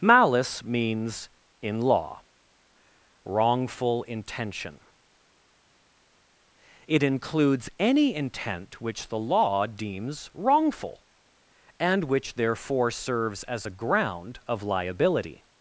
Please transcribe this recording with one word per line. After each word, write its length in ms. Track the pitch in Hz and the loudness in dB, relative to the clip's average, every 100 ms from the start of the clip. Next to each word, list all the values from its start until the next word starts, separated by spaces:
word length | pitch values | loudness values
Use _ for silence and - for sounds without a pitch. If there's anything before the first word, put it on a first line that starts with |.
Malice 600 | 196 247 196 123 127 - | 10 8 8 4 2 -6
means 640 | - 120 113 110 113 107 - _ _ _ | -2 0 0 0 -4 -8 -14 _ _ _
in 180 | 107 110 | -6 0
law 440 | 123 104 80 - _ _ _ _ _ _ _ _ _ _ | 2 2 0 -14 _ _ _ _ _ _ _ _ _ _
wrongful 760 | - 104 113 123 127 - 123 120 | -4 2 2 2 -2 -2 -2 -2
intention. 760 | - 110 107 - 107 - 87 71 _ _ _ _ _ _ _ _ _ _ _ _ _ _ _ _ _ _ - - - | -4 -8 -8 -8 -8 -8 -12 -14 _ _ _ _ _ _ _ _ _ _ _ _ _ _ _ _ _ _ -20 -20 0
It 160 | 156 | 2
includes 680 | 139 131 - 160 143 135 - - | 4 0 -2 2 2 2 -4 -2
any 340 | 208 277 294 | 2 4 2
intent 680 | 156 139 - 117 90 98 - | 0 -6 -6 -6 -6 -10 -6
which 260 | 117 110 - | -6 -6 -6
the 120 | 110 | -6
law 460 | 113 190 214 98 107 | 0 2 2 2 -2
deems 640 | 104 107 95 117 147 - | -4 -8 -6 -8 -10 -14
wrongful, 720 | - 220 294 311 - - - _ _ _ _ _ _ _ _ | -4 2 4 2 -2 -10 -12 _ _ _ _ _ _ _ _
and 240 | 175 196 | 0 0
which 300 | 147 135 - | 2 0 -2
therefore 560 | - 113 113 - 135 120 | -2 0 0 -2 0 0
serves 520 | - - 120 113 101 | -2 -4 -2 -2 -4
as 220 | - 120 | -8 -8
a 60 | 104 | -8
ground 680 | 95 117 202 143 87 92 123 - | -8 -2 0 0 -6 -12 -14 -6
of 160 | 113 | -6
liability. 800 | 101 92 90 90 180 151 82 65 _ _ | -2 -2 -2 0 0 0 -4 -14 _ _